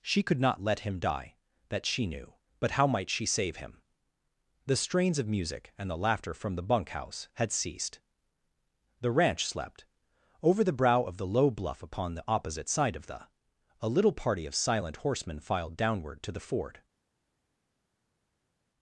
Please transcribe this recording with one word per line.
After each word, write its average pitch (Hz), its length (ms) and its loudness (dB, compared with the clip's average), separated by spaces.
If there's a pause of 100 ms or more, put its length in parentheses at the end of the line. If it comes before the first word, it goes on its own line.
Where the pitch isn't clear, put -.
She - 220 0
could 147 160 2
not 123 240 2
let 104 160 2
him 98 200 -4
die, 73 360 -2 (340)
that - 160 -4
she 117 220 0
knew; 69 260 -8 (260)
but 120 120 0
how 139 160 4
might 104 220 0
she - 160 -4
save 92 320 0
him? - 240 -14 (840)
The 135 100 2
strains 180 440 2
of 117 80 0
music 90 500 -2
and 98 120 -6
the 82 80 -2
laughter 98 360 0
from 98 220 -4
the 87 80 -4
bunkhouse 92 720 -2
had 113 160 0
ceased. - 480 -6 (1000)
The 120 100 0
ranch 127 340 2
slept. - 400 -8 (580)
Over 185 200 6
the 180 100 2
brow 123 300 6
of 92 160 -6
the 98 80 -4
low 127 240 6
bluff 95 320 -4
upon 87 320 -4
the 82 120 -10
opposite 80 420 -2
side 127 280 0
of - 100 -12
the - 220 -14 (540)
a 110 60 0
little 180 240 4
party 101 320 0
of 73 100 -8
silent 98 440 -2
horsemen 90 420 -4
filed 85 340 -2
downward 90 480 -2
to - 100 -8
the - 80 -8
ford. 87 420 -6 (2000)